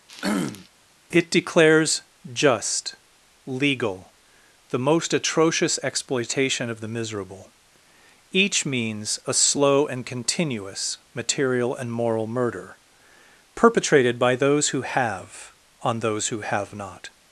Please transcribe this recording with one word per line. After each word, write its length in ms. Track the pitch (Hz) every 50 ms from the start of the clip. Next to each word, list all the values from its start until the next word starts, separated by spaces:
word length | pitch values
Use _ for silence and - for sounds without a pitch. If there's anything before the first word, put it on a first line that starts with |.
| _ _ - - - 202 - - 165 67 - - - _ _ _ _ _ _ _ _ _
It 180 | - 170 170 -
declares 720 | - 180 - - - 180 156 156 160 156 160 151 - - - _ _ _ _ 143
just, 640 | 120 117 147 143 120 104 - - - - - - - _ _ _ _ _ _ _ _ _ _
legal, 680 | 139 131 127 143 143 139 120 123 107 92 92 92 - _ _ _ _ _ _ _ _ _ _ _ _
the 100 | - 123
most 340 | 127 143 160 170 - -
atrocious 680 | - 139 - - - 165 160 170 175 - 175 151 - -
exploitation 840 | - 135 - - - - 139 123 117 - - 143 135 131 - - 131 117
of 140 | 117 110
the 60 | 113 110
miserable, 640 | 113 117 113 110 110 101 95 92 95 - - - _ _ _ _ _ _ _ _ _ _ - - _ _ _ _
each 360 | - 190 196 196 - - -
means 520 | 151 135 123 113 110 107 107 107 - - - _
a 60 | -
slow 540 | 123 - - - - 151 143 139 139 139 151
and 180 | 143 131 127 120
continuous 960 | - 131 127 117 - - - 180 147 123 107 98 98 95 - - - - - _ _ _
material 600 | 127 113 - - - 139 131 127 123 120 120 -
and 160 | - 127 117
moral 360 | 117 117 117 117 113 113 110
murder, 500 | 110 113 127 123 117 101 92 90 95 - _ _ _ _ _ _ _ - - - - - _ _ _ _
perpetrated 640 | - - 233 233 202 - - 165 143 123 123 120 120
by 180 | 127 123 127
those 320 | 123 139 139 143 147 147 -
who 140 | - 139
have 680 | 113 - - 147 127 110 98 92 104 - - - - - - _ _ _ _ _
on 200 | - 131 117 113
those 280 | 110 113 107 107 104 -
who 140 | 127 107
have 320 | 104 - 120 104 101 - -
not. 340 | 101 101 95 87 - - - _ _ _ _